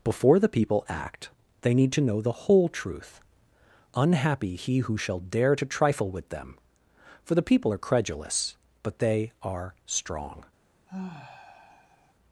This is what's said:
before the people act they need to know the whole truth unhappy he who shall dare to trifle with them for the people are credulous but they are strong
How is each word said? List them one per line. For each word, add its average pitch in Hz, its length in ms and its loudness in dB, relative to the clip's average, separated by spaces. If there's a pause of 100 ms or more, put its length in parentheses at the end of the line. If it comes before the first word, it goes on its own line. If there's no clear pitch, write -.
before 135 360 6
the 208 100 2
people 104 400 0
act 73 400 -8 (320)
they 123 140 2
need 131 180 4
to 151 80 2
know 110 200 0
the 117 260 -4
whole 190 220 6
truth - 520 -10 (720)
unhappy 135 600 2
he 127 240 -2
who 113 180 -2
shall 92 220 -4
dare 113 360 0
to 135 100 -4
trifle 139 440 0
with 92 200 -10
them 67 280 -12 (680)
for - 120 -2
the 170 80 4
people 247 280 2
are 101 60 -2
credulous - 800 -2 (260)
but - 160 -6
they 110 340 0 (100)
are 90 320 -8 (120)
strong 76 600 -8 (1900)